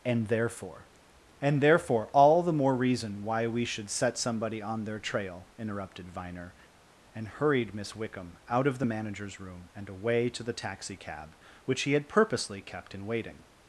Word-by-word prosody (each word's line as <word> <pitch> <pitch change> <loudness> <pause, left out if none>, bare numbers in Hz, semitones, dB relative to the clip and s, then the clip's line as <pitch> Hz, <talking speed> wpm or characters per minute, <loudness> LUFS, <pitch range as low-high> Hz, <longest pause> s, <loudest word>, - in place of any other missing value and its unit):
And 115 -3 0
therefore" 115 -4 -3 0.5
"And 140 0 +2
therefore 145 -8 +5
all 145 +4 +8
the 175 0 0
more 135 -4 +3
reason 115 -5 -1
why 115 +1 -1
we 120 +1 -1
should 110 -3 -5
set 120 - +1
somebody 115 -2 -2
on 110 +1 -6
their 110 0 -7
trail," 95 -3 -6
interrupted 100 -4 -9
Viner, 90 -1 -12 0.6
and 110 0 -9
hurried 125 -2 +1
Miss 105 -1 -9
Wickham 100 -5 -10
out 125 +3 +2
of 135 -3 +1
the 135 - -1
manager's 105 -4 -5
room 90 -2 -16
and 100 0 -13
away 115 +5 0
to 120 0 -8
the 120 0 -5
taxicab - - -10 0.3
which 130 - 0
he 140 - +1
had 145 0 +1
purposely 210 - +2
kept - - -13
in 100 0 -12
waiting. 110 -5 -6
110 Hz, 170 wpm, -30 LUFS, 100-125 Hz, 0.6 s, all